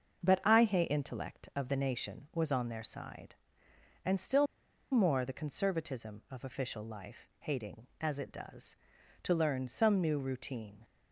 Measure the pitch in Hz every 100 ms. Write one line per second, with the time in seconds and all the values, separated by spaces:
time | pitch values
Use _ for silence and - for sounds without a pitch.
0 | _ _ 175 190 208 220 226 180 - 147
1 | - 110 80 - - - 127 135 135 120
2 | - 101 - 165 151 131 120 113 117 113
3 | 98 - - - _ _ _ - - _
4 | 185 190 - 277 285 _ _ _ _ 254
5 | 185 131 127 - 151 - 196 170 - 127
6 | 113 104 _ 123 131 - 127 107 113 107
7 | 95 - - _ - 135 107 - 120 _
8 | 156 143 127 - - 120 - - _ _
9 | - - - 170 156 131 127 - 220 202
10 | 165 147 135 131 - 123 107 104 113 _
11 | _